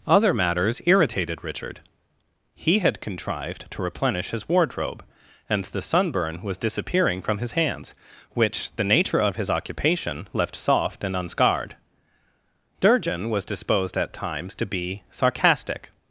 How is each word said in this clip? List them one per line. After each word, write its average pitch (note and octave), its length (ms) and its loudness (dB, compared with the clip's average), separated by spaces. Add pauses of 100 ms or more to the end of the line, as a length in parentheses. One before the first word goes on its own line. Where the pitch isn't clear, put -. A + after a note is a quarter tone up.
Other F#3+ 260 6
matters F#2 520 2
irritated A#2 580 2
Richard. - 380 -8 (720)
He F#3+ 240 2
had D3+ 220 2
contrived F2 720 -6
to - 100 -6
replenish F#2 500 -2
his A2+ 180 -6
wardrobe, B2+ 540 0 (460)
and G2+ 160 2
the - 160 -4
sunburn F#2+ 640 0
was G2 140 -2
disappearing G#2+ 640 0
from G#2 160 -2
his A2+ 160 -6
hands, G#2 400 -2 (380)
which - 460 0
the A2 60 0
nature A#2 360 2
of G#2 160 2
his G2 140 -2
occupation F#2+ 840 -4
left G#2 220 -2
soft G2 480 0
and F#2+ 120 -2
unscarred. F2+ 600 0 (1040)
Durgin A2+ 500 2
was G#2+ 160 0
disposed G2 500 0
at F2+ 180 -2
times F2 420 -6
to A#2 100 0
be F#2 460 -4
sarcastic - 800 0 (200)